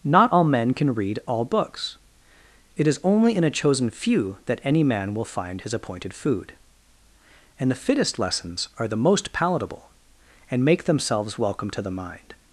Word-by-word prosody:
Not 220 - +6
all 175 -1 +6
men 125 -4 +3
can 140 -2 0
read 105 -1 -3
all 115 +1 -1
books; 125 - -3 0.8
it 150 - +1
is 145 -2 +2
only 220 +5 +5
in 175 - +2
a 155 - +3
chosen 130 -5 +2
few 190 - -1
that 125 - -3
any 150 +3 +3
man 105 -7 0
will 115 +2 -4
find 95 -2 -8
his - - -8
appointed - - -8
food; - - -3 1.1
and 130 0 +1
the - - 0
fittest 250 - 0
lessons 90 -1 -2
are 115 - -2
the 110 - -5
most 185 - +2
palatable, 170 -1 -2 0.6
and 125 0 0
make 165 +4 +4
themselves 110 - 0
welcome 100 +1 -3
to 100 - -6
the 95 -1 -7
mind. 90 -1 -11
130 Hz, 175 wpm, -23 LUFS, 105-165 Hz, 1.1 s, Not